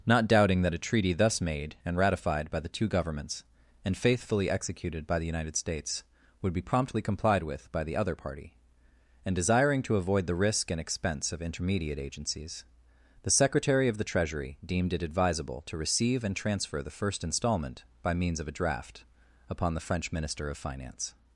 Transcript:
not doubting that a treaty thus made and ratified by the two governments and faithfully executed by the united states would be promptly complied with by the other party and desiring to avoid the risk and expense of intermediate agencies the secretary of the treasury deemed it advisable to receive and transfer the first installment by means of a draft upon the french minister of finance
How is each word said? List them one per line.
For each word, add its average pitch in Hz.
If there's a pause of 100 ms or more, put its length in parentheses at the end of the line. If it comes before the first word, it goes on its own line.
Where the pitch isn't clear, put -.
not 113
doubting 101
that 85
a 85
treaty 95
thus 104
made 76 (100)
and 87
ratified 87
by 82
the 80
two -
governments 80 (420)
and 95
faithfully 113
executed 82
by 85
the 82
united 80
states - (380)
would 92
be 87
promptly 127
complied 101
with 76
by 80
the 76
other 90
party - (680)
and 95
desiring 123
to 110
avoid 95
the 87
risk 101
and 82
expense 78
of 80
intermediate 82
agencies 73 (560)
the -
secretary 135
of 107
the 107
treasury 78
deemed 90
it 85
advisable 80
to 87
receive 117
and 95
transfer 101
the 71
first -
installment 82 (180)
by 85
means 87
of 73
a 78
draft 76 (460)
upon 85
the 78
french -
minister 78
of 73
finance 67 (220)